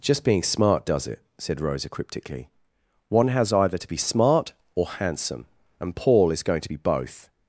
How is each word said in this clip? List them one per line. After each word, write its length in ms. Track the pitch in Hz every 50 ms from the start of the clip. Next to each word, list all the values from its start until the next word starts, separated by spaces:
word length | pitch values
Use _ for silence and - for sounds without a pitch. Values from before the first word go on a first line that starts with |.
"Just 220 | - - 143 - -
being 180 | 131 107 90
smart 420 | 82 - - - 107 104 95 73 -
does 220 | - 78 71 65
it," 140 | 64 53 - _ _ _
said 240 | - - - 80 71
Rosa 260 | 78 76 69 69 -
cryptically. 640 | - - - - - - - _ - 69 64 64 _ _ _ _ _ _ _ _ _ _ _ _ _
"One 180 | 104 113 120
has 240 | 127 123 131 117 101
either 260 | 107 98 98 95 87
to 120 | 85 -
be 100 | - 85
smart 560 | 78 - - - 113 113 135 156 165 - - _ _ _ _ _
or 100 | 90 87
handsome, 640 | - - - 101 90 73 71 - - - 58 58 _ _ _ _ _ _ _
and 160 | 82 90 87
Paul 340 | - - 135 123 107 92 82
is 140 | 80 80 -
going 180 | - 87 80
to 80 | -
be 80 | - 78
both." 540 | 73 _ 90 78 67 64 62 - - - _ _ _ _